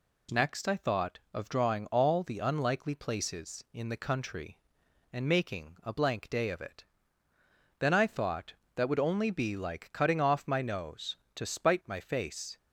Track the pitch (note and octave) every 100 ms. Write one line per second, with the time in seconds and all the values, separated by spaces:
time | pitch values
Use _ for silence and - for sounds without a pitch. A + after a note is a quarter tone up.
0 | _ _ - A#2 C#3 - - G3 - G2+
1 | F2+ - _ A#2 G#2 C3 A#2+ G#2+ G#2 A#2+
2 | C#3 E3+ F3+ G#2+ A#2+ D3+ B2 C3+ D3+ C#3+
3 | - A2 - E2+ D#2+ - - A#2 A#2 A#2
4 | - C3 B2+ E2+ D2+ - _ _ _ _
5 | _ B2 C3+ F3 E3+ F2+ D#2 F#2 A2+ A2+
6 | D3 A2 - A#2+ A2+ F2 D#2+ - _ _
7 | _ _ _ _ _ _ _ _ C#3 F#3
8 | A3 - G2+ E2+ - - _ - B2+ D3
9 | D3 G3 A3 F3+ A2+ G2 F2+ E2 - -
10 | D3 D#3+ C#3 C#3+ - C3+ B2 G2 D#2+ -
11 | - - _ - A2 - D#3+ F3+ - F#2
12 | - C3+ E2+ - - - _